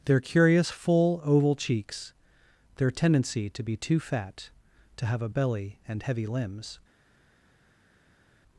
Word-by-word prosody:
Their 140 -2 +5
curious 165 +5 +4
full 170 0 +2
oval 145 0 +4
cheeks, 120 -6 -5 0.6
their 130 - +2
tendency 130 -8 +1
to 130 - -9
be 110 -1 -5
too 160 +6 0
fat, 120 -10 -7 0.5
to - - -5
have 120 +1 -2
a 115 - -4
belly 105 -4 -3
and 110 -2 -8
heavy 115 -2 -4
limbs. 110 -3 -7
130 Hz, 125 wpm, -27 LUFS, 110-150 Hz, 0.6 s, Their